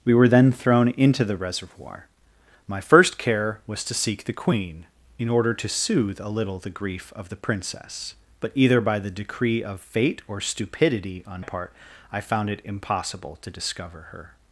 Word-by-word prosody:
We 120 - +4
were 125 +1 +8
then 125 +2 +8
thrown 120 -1 +4
into 135 0 +4
the 105 -3 -3
reservoir. 90 0 -9 0.6
My 100 -1 -7
first 180 - +8
care 110 -2 -1
was 105 -1 -6
to - - -5
seek 110 -2 -1
the - - -4
Queen, 85 -5 -3 0.3
in 115 -1 -3
order 120 0 +2
to 100 - -6
soothe 100 -1 0
a 105 - -9
little 105 -3 -4
the 95 +2 -11
grief 95 -1 -9
of - - -13
the - - -10
Princess, - - -6 0.2
but - - -6
either 125 -2 +6
by 110 -2 0
the 100 0 -7
decree 115 +4 -3
of 100 -2 -10
fate - - -1
or 100 -1 -9
stupidity 100 - -1
on 90 -2 -12
part, 90 - -9 0.4
I 100 - -4
found 105 0 -2
it 105 0 -6
impossible 100 -2 -6
to - - -11
discover - - -8
her. - - -17
105 Hz, 180 wpm, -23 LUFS, 100-120 Hz, 0.6 s, were